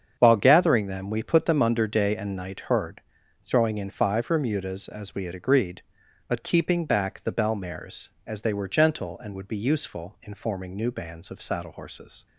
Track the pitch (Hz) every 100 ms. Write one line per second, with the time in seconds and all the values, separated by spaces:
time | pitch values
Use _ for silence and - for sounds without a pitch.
0 | _ _ 117 113 127 160 175 117 98 95
1 | 98 110 - 165 - 156 117 117 110 107
2 | 101 104 101 95 92 98 - 117 82 95
3 | _ _ _ _ - 127 113 107 98 -
4 | 101 107 - 165 127 101 95 95 - 107
5 | 101 98 92 90 - 139 90 90 _ _
6 | _ _ _ 120 - 170 160 175 156 107
7 | 95 - - 101 107 110 90 87 92 -
8 | - _ - 107 113 101 95 - 156 151
9 | 87 - 107 95 98 104 117 151 - 85
10 | 87 - - 104 113 92 92 98 117 120
11 | 82 82 - 98 - 90 80 - 78 -
12 | - - -